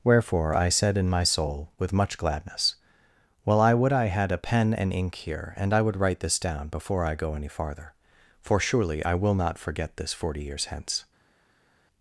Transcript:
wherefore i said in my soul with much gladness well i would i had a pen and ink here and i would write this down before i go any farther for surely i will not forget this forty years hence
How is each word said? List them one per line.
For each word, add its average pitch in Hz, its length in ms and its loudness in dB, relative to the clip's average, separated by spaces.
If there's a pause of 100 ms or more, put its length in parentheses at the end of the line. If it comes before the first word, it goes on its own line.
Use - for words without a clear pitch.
wherefore 92 520 4
i 87 140 4
said 101 280 2
in 92 120 2
my 90 140 2
soul 76 540 -2
with 92 160 -2
much 98 240 0
gladness - 580 -4 (720)
well 107 140 4
i 117 140 6
would 127 200 2
i 127 120 2
had 98 260 0
a 90 60 0
pen 113 360 0
and 95 180 0
ink 90 240 -4
here - 420 -10
and 98 160 0
i 110 80 4
would 110 160 0
write 95 240 0
this - 180 -2
down 78 300 -4
before 87 360 -2
i 78 100 -2
go 78 200 -4
any 73 120 -6
farther 78 460 -8 (460)
for 104 200 2
surely 85 460 0
i 85 100 2
will 101 200 2
not 85 220 0
forget 78 400 -6
this - 160 -8
forty 73 300 -6
years 71 220 -6
hence - 400 -8 (960)